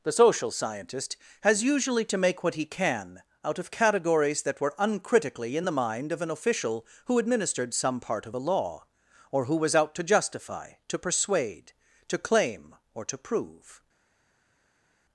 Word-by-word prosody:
The -, -, -1 dB
social 475 Hz, -1 st, +6 dB
scientist -, -, -5 dB, 0.3 s
has 210 Hz, +1 st, +5 dB
usually 255 Hz, -4 st, +2 dB
to 205 Hz, -1 st, -1 dB
make 180 Hz, -1 st, +2 dB
what 170 Hz, -1 st, 0 dB
he 155 Hz, -1 st, -3 dB
can 115 Hz, -, -2 dB, 0.2 s
out 150 Hz, +3 st, -3 dB
of 180 Hz, -, -9 dB
categories 165 Hz, -9 st, +3 dB
that 140 Hz, -, -3 dB
were 140 Hz, 0 st, 0 dB
uncritically 200 Hz, -, +1 dB
in 170 Hz, +3 st, -2 dB
the 185 Hz, -, 0 dB
mind 130 Hz, +2 st, -2 dB
of 170 Hz, 0 st, -3 dB
an 170 Hz, -2 st, -3 dB
official 155 Hz, -, -1 dB, 0.2 s
who 250 Hz, -3 st, +2 dB
administered 190 Hz, -, 0 dB
some 125 Hz, +1 st, +1 dB
part -, -, -5 dB
of 115 Hz, -, -11 dB
a 125 Hz, -, -4 dB
law, 130 Hz, -, -2 dB, 0.5 s
or 135 Hz, -1 st, 0 dB
who 160 Hz, +5 st, +1 dB
was 160 Hz, -1 st, +1 dB
out 155 Hz, -1 st, +4 dB
to 175 Hz, -, -4 dB
justify, 205 Hz, +4 st, 0 dB, 0.2 s
to -, -, -4 dB
persuade, -, -, 0 dB, 0.3 s
to -, -, -1 dB
claim, 100 Hz, -, +1 dB, 0.2 s
or -, -, -10 dB
to -, -, -5 dB
prove. 80 Hz, +1 st, -7 dB
165 Hz, 165 wpm, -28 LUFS, 130-215 Hz, 0.5 s, social